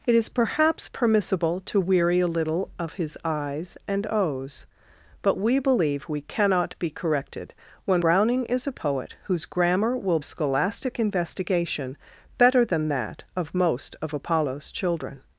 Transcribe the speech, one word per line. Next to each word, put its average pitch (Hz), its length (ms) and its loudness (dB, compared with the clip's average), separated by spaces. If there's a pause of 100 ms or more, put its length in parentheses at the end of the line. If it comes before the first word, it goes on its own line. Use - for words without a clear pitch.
It 233 80 4
is 226 140 4
perhaps - 600 0
permissible 190 720 2
to - 180 0
weary 175 400 4
a 180 80 2
little 165 420 0 (100)
of 165 140 -4
his 156 300 -4
i's 151 540 -4 (100)
and 196 200 -2
o's, 139 580 -2 (560)
but - 160 2
we 233 220 2
believe 180 500 2
we 151 120 -2
cannot 185 580 0
be 170 100 -2
corrected 147 640 -4 (320)
when 180 180 2
Browning 208 460 4
is 247 200 -2
a 277 60 -2
poet 143 420 -4 (120)
whose 175 200 -4
grammar 190 500 0
will 190 240 0
scholastic 151 800 -2
investigation 175 960 -2 (400)
better 247 300 6
than 156 240 0
that 120 340 -2 (140)
of 165 160 -4
most 170 480 0
of 151 100 -4
Apollo's 147 580 -2
children. 151 520 -4 (160)